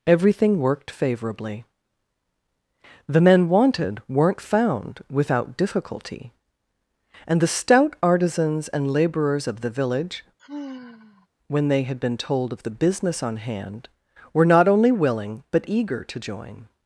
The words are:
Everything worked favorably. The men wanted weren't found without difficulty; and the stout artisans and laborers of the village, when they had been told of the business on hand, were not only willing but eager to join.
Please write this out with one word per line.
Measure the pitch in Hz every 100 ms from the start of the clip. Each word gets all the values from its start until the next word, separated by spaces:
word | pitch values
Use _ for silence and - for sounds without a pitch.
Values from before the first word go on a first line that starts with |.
| -
Everything | 170 196 202 214 196
worked | 131 139 -
favorably. | - 139 120 113 107 107 107 - _ _ _ _ _ _ _ _ _ _ _ - - -
The | 151
men | 180 185 170
wanted | 185 262 247 95 104 -
weren't | 135 165 202
found | - 208 233 120 90 - -
without | 135 143 127 - 127
difficulty; | 196 196 - - - - 120 _ _ _ _ _ _ _ _ - -
and | 165
the | 165
stout | - - 254 302 -
artisans | 175 180 175 170 160 156 151
and | 147 139
laborers | 143 165 156 147 143 135
of | 110
the | 120
village, | 120 131 127 180 - _ _ - 294 277 262 240 226 220 202 _ _ _
when | 143 147
they | 135
had | 127 131
been | 127 120
told | - 135 127
of | 123
the | 113
business | 110 165 190 185 160
on | 120 110
hand, | 113 104 98 107 - _ _ _ -
were | 156
not | 165 170 180
only | 202 240
willing | 233 143 113 104 110 _
but | 165 165
eager | 214 220 117
to | - -
join. | 113 104 - 107 110 _